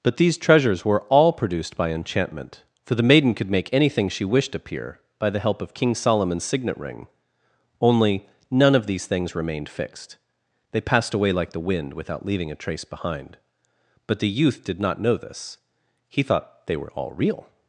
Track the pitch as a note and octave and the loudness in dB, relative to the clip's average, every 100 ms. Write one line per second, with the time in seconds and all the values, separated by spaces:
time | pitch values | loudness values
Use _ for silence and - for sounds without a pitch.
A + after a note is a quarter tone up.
0 | B2 - E3+ D#3 - D#3+ C3 F2+ G#2+ G#2 | -2 2 2 2 4 6 6 0 0 0
1 | - C3+ E3 D#3+ G#2+ E2+ D#2 - E2+ D#2+ | 4 4 4 2 -4 -2 -4 -4 -2 -2
2 | D#2+ G#2 F2+ D#2 B1+ - _ _ - A#2 | -4 -2 -2 -6 -14 -18 _ _ -4 0
3 | A#2+ D#3 C3+ G#2 F#2+ G2 - C3 D3 - | 6 8 6 0 0 0 0 2 2 2
4 | G2 - F#2+ B2+ - - - C#2 A#1+ - | -2 -2 0 0 0 -10 -10 -10 -10 -14
5 | _ _ G#2+ G2 G#2+ G2+ F2+ - B2 A2+ | _ _ -2 0 -2 -2 -8 -4 -2 0
6 | B2 G#2+ F#2 E2+ - C3+ A#2 - C#2+ A1+ | 0 2 0 -2 -4 -4 -4 -6 -10 -12
7 | - _ _ _ _ _ _ _ A#2+ A#2+ | -18 _ _ _ _ _ _ _ 4 4
8 | G#2+ G2 - _ _ B2+ C#3 C3+ G#2 F#2 | 2 0 -6 _ _ 4 6 4 2 -4
9 | - F#2 F2 E2+ D#2+ D#2 D2 - - - | -2 -2 -2 -4 -4 -6 -8 -8 -8 -10
10 | - - _ _ _ _ _ A2 - B2 | -20 -20 _ _ _ _ _ -6 0 0
11 | - G#2+ G2+ F2+ E2 E2+ E2+ F2+ C#2+ D#2 | 0 0 0 0 -2 -6 -2 -2 -4 -10
12 | - D#2 G2 G2 D#2+ D2+ - D#2 - - | -10 -8 -4 -4 -4 -8 -8 -8 -10 -8
13 | F2 D2+ C2+ - _ _ _ _ _ _ | -6 -6 -10 -20 _ _ _ _ _ _
14 | - G#2+ G#2+ G#2+ D#3 - - F2 G2 - | -6 -2 -2 2 0 0 -8 -4 -4 0
15 | A2 G#2+ - - - - _ _ _ _ | 0 -2 -4 -16 -18 -20 _ _ _ _
16 | _ - C#3 F2+ - _ - D#2 C#2+ - | _ -4 0 -2 -2 _ -6 -6 -6 -10
17 | B1+ C#2 E3 - - _ | -10 -2 -2 -2 -12 _